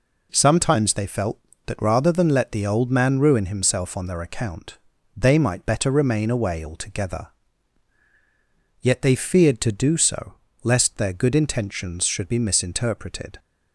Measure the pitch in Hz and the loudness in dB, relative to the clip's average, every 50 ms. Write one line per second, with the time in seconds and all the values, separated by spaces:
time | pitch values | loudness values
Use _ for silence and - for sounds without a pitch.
0 | _ _ _ _ _ _ - - - 139 156 175 - - 160 113 107 98 - - | _ _ _ _ _ _ -2 4 4 6 6 6 4 2 2 2 2 0 0 -2
1 | 101 - - - 98 110 - _ _ _ _ _ _ - 113 - - 107 113 127 | -4 -6 -4 -4 -4 -4 -6 _ _ _ _ _ _ -10 -6 -2 0 2 2 4
2 | 143 175 165 180 175 160 143 131 117 _ - 107 101 104 104 113 127 123 131 127 | 2 2 2 2 2 2 2 2 0 _ -4 -4 -2 0 0 0 0 0 2 2
3 | 127 131 135 131 143 151 139 113 98 87 104 101 92 - - 95 90 - - 101 | 2 2 2 2 4 4 4 2 0 -2 -4 -2 -2 -2 -2 -2 -6 -6 -8 -8
4 | 92 90 90 85 85 - - - 127 104 80 - - - - _ _ _ _ _ | -8 -6 -6 -8 -8 -8 -6 -6 -6 -6 -8 -12 -16 -20 -20 _ _ _ _ _
5 | _ _ _ 101 104 127 143 160 147 104 87 - _ - 110 - - 139 131 147 | _ _ _ 2 2 4 4 4 2 2 -2 -4 _ -4 -4 -2 -2 0 2 2
6 | 147 127 113 107 107 110 123 123 113 92 85 80 78 76 82 - - - - - | 2 2 0 0 0 0 0 0 0 -2 -2 -4 -8 -10 -12 -12 -14 -10 -6 -6
7 | 101 90 - 80 - - _ _ _ _ _ _ _ _ _ _ _ _ _ _ | -6 -6 -6 -10 -10 -14 _ _ _ _ _ _ _ _ _ _ _ _ _ _
8 | _ _ _ _ _ _ _ _ _ _ _ _ _ _ _ _ - 123 127 - | _ _ _ _ _ _ _ _ _ _ _ _ _ _ _ _ 0 0 0 2
9 | - 139 131 - - - - 185 170 151 123 - - 117 104 - 127 143 165 160 | 2 2 2 0 -2 0 4 6 6 6 4 2 -2 -4 -2 0 0 0 2 2
10 | - - - - - 101 - _ _ _ _ _ - 113 123 123 - - _ - | 0 -2 -2 -4 -12 -16 -20 _ _ _ _ _ 0 0 2 2 2 -2 _ -2
11 | 110 95 90 - - 123 123 151 156 139 - 123 104 98 - - - 90 87 87 | -4 -4 -2 0 0 2 2 2 0 0 -2 -4 -4 -4 -6 -8 -8 -8 -6 -4
12 | - - - - 98 - 120 117 120 104 92 - - 90 87 - 120 120 101 - | -4 -4 -4 -4 -4 -4 -2 -2 0 0 0 -2 -2 -2 -4 -4 -2 -2 -4 -4
13 | - 85 - - - - - - _ _ _ _ _ _ | -8 -12 -12 -12 -12 -14 -14 -20 _ _ _ _ _ _